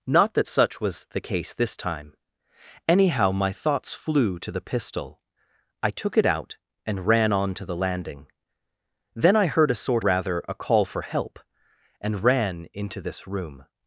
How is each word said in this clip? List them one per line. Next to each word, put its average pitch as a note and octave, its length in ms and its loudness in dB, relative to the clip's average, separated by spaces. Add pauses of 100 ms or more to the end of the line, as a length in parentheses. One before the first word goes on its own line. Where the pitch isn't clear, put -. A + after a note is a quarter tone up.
Not E3 260 2
that - 140 2
such - 340 2
was G2+ 320 -2
the - 80 -2
case - 340 -4
this A#2 220 -2
time. D2+ 380 -6 (760)
Anyhow D#3 440 4
my G2 200 0
thoughts - 420 -2
flew A#2 460 0
to - 120 -8
the E2+ 100 -4
pistol. - 580 -6 (640)
I G#2+ 60 0
took - 280 -2
it E3+ 80 4
out, D#2 320 -2 (280)
and F#2+ 200 -4
ran A2 260 4
on G2 220 0
to F#2+ 120 -8
the F2 100 -4
landing. E2+ 520 -4 (840)
Then E3+ 220 4
I G3+ 120 4
heard D3 220 4
a A#2+ 60 2
sort A#2 300 0
rather F#2 480 0
a F#2+ 60 -6
call A2 300 2
for - 180 -4
help, - 380 -6 (600)
and G#2 220 -2
ran G#2 520 2
into G2+ 260 -6
this E2+ 260 -8
room. E2 380 -6 (240)